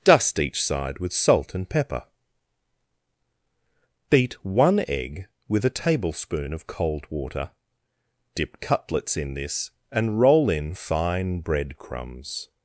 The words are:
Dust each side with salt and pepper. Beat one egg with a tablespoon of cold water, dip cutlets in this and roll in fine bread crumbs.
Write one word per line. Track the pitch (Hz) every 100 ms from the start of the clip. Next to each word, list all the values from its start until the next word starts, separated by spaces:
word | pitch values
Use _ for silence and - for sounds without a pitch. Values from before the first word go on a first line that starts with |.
Dust | 202 147 - -
each | 71 -
side | - 71 67 67
with | 90
salt | - - 101 67
and | 92 92
pepper. | 156 135 64 - _ _ _ _ _ _ _ _ _ _ _ _ _ _ _ _ _ _ _ _
Beat | 139 127 -
one | 98 98 151 202 -
egg | 69 64 78 92 _ _
with | 107
a | 123
tablespoon | - 165 156 90 - - 80 71
of | 80 -
cold | - 82 76 -
water, | 76 64 71 71 _ _ _ _ _ _ _ _
dip | - 76 -
cutlets | - - - 80 - -
in | 69
this | 69 71 - - _ _
and | 117 113 107
roll | 127 156 131
in | 76 76
fine | 92 - 78 85 90 92 90
bread | 80 73 69 64
crumbs. | - 62 62 64 67 - - _